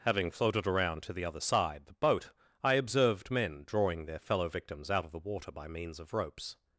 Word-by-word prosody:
Having 100 Hz, -7 st, +2 dB
floated 110 Hz, -2 st, +1 dB
around 95 Hz, -4 st, +2 dB
to -, -, -8 dB
the 90 Hz, 0 st, -5 dB
other 85 Hz, -2 st, -5 dB
side 75 Hz, -2 st, +2 dB
the -, -, -22 dB
boat -, -, +2 dB, 0.3 s
I 135 Hz, -, +6 dB
observed 125 Hz, -5 st, +4 dB
men 105 Hz, -, -1 dB
drawing 90 Hz, -6 st, +1 dB
their 80 Hz, 0 st, -8 dB
fellow 85 Hz, +1 st, 0 dB
victims 75 Hz, -1 st, -8 dB
out 95 Hz, -3 st, +2 dB
of 80 Hz, -, -18 dB
the 85 Hz, -, -8 dB
water 95 Hz, -1 st, -7 dB
by 75 Hz, -, -12 dB
means 80 Hz, 0 st, -9 dB
of 80 Hz, -, -14 dB
ropes. -, -, -4 dB
90 Hz, 210 wpm, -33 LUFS, 80-105 Hz, 0.3 s, I